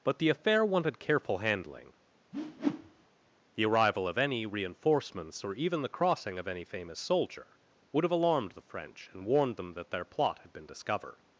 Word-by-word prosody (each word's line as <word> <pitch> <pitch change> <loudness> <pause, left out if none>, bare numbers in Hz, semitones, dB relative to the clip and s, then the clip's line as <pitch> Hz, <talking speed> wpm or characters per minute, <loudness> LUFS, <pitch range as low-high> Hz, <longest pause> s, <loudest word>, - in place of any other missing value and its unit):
But 135 - 0
the 160 - +4
affair 215 +9 +5
wanted 180 -6 +1
careful 150 -3 +1
handling. 100 -9 -2 1.6
The 110 - +2
arrival 110 -4 +4
of 85 - -4
any, 125 -4 +2
reinforcements, 100 - -1
or 100 -1 -4
even 170 - -1
the 125 - -3
crossing 160 - 0
of 90 - -9
any 90 -2 -5
famous 85 -1 -10
soldier, - - -2 0.3
would 150 +4 +2
have 175 -1 +3
alarmed 155 - +3
the - - -19
French - - -12
and 95 0 -13
warned 135 -3 +3
them 90 -2 -10
that 85 0 -11
their - - -4
plot - - 0
had - - -24
been - - -15
discovered. - - -5
115 Hz, 175 wpm, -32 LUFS, 95-155 Hz, 1.6 s, affair